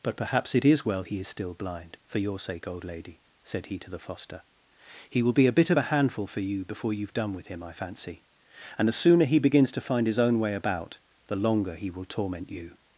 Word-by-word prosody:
"But - - -3
perhaps - - -1
it 125 - +3
is 150 -1 +6
well 95 -4 -1
he 100 +2 -6
is 95 - -8
still 95 -3 -7
blind, 85 -2 -10
for - - -6
your 100 -1 -3
sake, 90 -3 -8
old 90 0 -8
lady," 85 -2 -12 0.2
said - - -7
he - - -7
to - - -16
the - - -10
foster. - - -12 0.7
"He 125 - 0
will 120 +1 +3
be 135 0 +7
a 125 - +4
bit 165 +1 +5
of 175 - +5
a 145 0 +1
handful 135 -8 +2
for 100 - -8
you 100 -1 -3
before 105 +2 -5
you've 105 -1 -6
done 110 -4 -2
with 90 - -11
him, 90 -4 -11
I 85 -1 -12
fancy; - - -8 0.5
and 110 - +3
the 110 - +2
sooner 170 +4 +7
he 155 +2 +5
begins 140 -2 +5
to - - -4
find 120 -3 0
his 110 +1 0
own 120 -1 +4
way 105 -2 0
about, 100 - -4 0.3
the 105 - -4
longer 100 -3 0
he 95 +2 -7
will 95 +1 -10
torment 90 -2 -6
you. 85 0 -12
105 Hz, 245 wpm, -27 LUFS, 95-120 Hz, 0.7 s, be